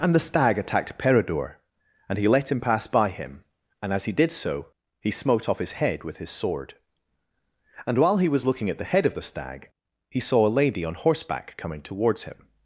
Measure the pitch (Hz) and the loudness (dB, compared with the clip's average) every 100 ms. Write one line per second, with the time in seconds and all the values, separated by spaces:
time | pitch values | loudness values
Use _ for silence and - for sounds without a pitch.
0 | 170 165 - 160 127 104 - 101 - - | 4 4 4 4 2 2 0 -2 -2 -2
1 | 127 127 92 78 67 - _ _ _ _ | 4 4 4 -4 -4 -12 _ _ _ _
2 | - 101 104 131 143 127 120 107 - 120 | -6 0 4 4 2 -2 0 0 2 2
3 | 104 90 67 69 _ _ _ _ 98 98 | 0 -4 -12 -14 _ _ _ _ -4 -2
4 | 113 92 165 - - 71 - _ _ _ | -2 0 0 0 -2 -6 -8 _ _ _
5 | 107 - - 113 - 98 90 - 147 78 | -4 -2 0 0 0 -2 -4 -2 -4 -4
6 | 80 - 82 - 104 76 67 - _ _ | -8 -10 -8 -4 -4 -4 -8 -18 _ _
7 | _ _ _ _ _ _ _ - - 120 | _ _ _ _ _ _ _ -10 -2 2
8 | 165 202 175 139 127 127 104 82 - 190 | 2 2 2 2 0 -2 -4 -4 0 2
9 | 160 85 - - 65 67 - _ _ _ | 2 -2 -6 -6 -10 -14 -18 _ _ _
10 | _ 131 - 123 107 120 143 98 82 85 | _ -2 2 4 4 4 0 0 -6 0
11 | 165 160 - 69 - - 82 76 - 98 | 0 0 -4 -6 -8 -12 -10 -10 -10 0
12 | 113 104 - - _ _ | 0 0 -4 -10 _ _